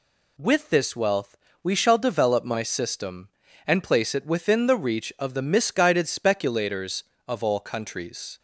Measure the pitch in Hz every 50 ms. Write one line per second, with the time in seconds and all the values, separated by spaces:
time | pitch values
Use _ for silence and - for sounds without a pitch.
0 | _ _ _ _ _ _ _ - 139 202 285 294 - - 170 139 127 - - 120
1 | 113 104 101 101 101 _ - _ _ _ _ _ _ 175 196 - - 233 226 220
2 | 226 254 175 - 131 123 123 117 113 120 117 113 113 - - - 123 - - -
3 | 104 95 92 90 98 _ _ _ _ _ - - _ - 165 190 175 - 147 120
4 | 110 - - 139 - 151 165 175 - - 214 226 240 247 262 214 147 123 110 113
5 | - - - - 139 131 127 135 131 143 175 233 - - - - 175 175 175 175
6 | 165 - - - - 196 196 - - 135 117 110 104 101 101 95 95 92 - -
7 | - _ _ _ _ - 123 104 113 107 104 101 _ - - 113 110 - - 95
8 | 85 90 - - - - - _